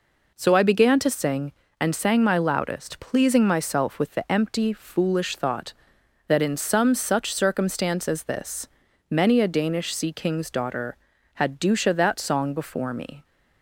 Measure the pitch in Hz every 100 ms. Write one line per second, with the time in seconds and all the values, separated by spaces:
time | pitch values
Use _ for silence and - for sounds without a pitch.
0 | _ _ _ - - 180 202 202 233 269
1 | 277 - 147 135 143 _ _ _ 160 160
2 | 202 233 220 180 165 143 - - - -
3 | - 262 262 240 208 165 - 143 127 -
4 | 147 - - 196 220 - 220 208 - -
5 | 185 185 180 - 139 120 - - _ _
6 | _ _ - 151 147 143 - 214 240 247
7 | - 196 - - 190 190 190 - 180 175
8 | - 160 - - - - - _ _ _
9 | _ 156 196 240 202 156 156 165 - -
10 | 160 160 170 160 156 127 123 123 120 -
11 | _ _ _ - 139 139 185 220 196 170
12 | 180 - - 143 139 143 - - 127 120
13 | - 143 _ _ _ _